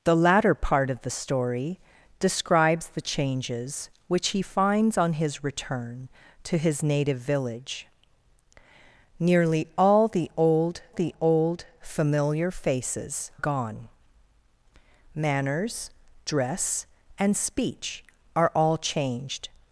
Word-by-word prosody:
The 170 Hz, -1 st, +5 dB
latter 175 Hz, +3 st, +6 dB
part 135 Hz, -2 st, +1 dB
of 130 Hz, -3 st, -4 dB
the 125 Hz, -, -5 dB
story 130 Hz, +6 st, -3 dB, 0.4 s
describes 165 Hz, -3 st, +3 dB
the 160 Hz, -, -8 dB
changes 130 Hz, -3 st, -4 dB, 0.2 s
which 180 Hz, 0 st, +1 dB
he 200 Hz, -, -1 dB
finds 205 Hz, +4 st, +2 dB
on 170 Hz, -2 st, +3 dB
his 155 Hz, -2 st, -3 dB
return 130 Hz, -3 st, -7 dB, 0.3 s
to 175 Hz, -, -1 dB
his 160 Hz, -3 st, 0 dB
native 145 Hz, -3 st, +1 dB
village: 130 Hz, -1 st, -4 dB, 1.3 s
nearly 170 Hz, -2 st, +3 dB
all 205 Hz, +4 st, +7 dB
the 180 Hz, -8 st, -2 dB
old 160 Hz, +1 st, +3 dB
the 170 Hz, -5 st, -3 dB
old, 160 Hz, +1 st, +2 dB
familiar 150 Hz, +2 st, 0 dB
faces 140 Hz, -2 st, -3 dB
gone; 120 Hz, -6 st, -4 dB, 1.3 s
manners, 150 Hz, +7 st, -2 dB, 0.3 s
dress, -, -, 0 dB, 0.3 s
and 200 Hz, 0 st, +3 dB
speech -, -, -3 dB, 0.3 s
are 165 Hz, +1 st, +4 dB
all 160 Hz, 0 st, +4 dB
changed. 135 Hz, -5 st, -4 dB
155 Hz, 105 wpm, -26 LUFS, 135-170 Hz, 1.3 s, all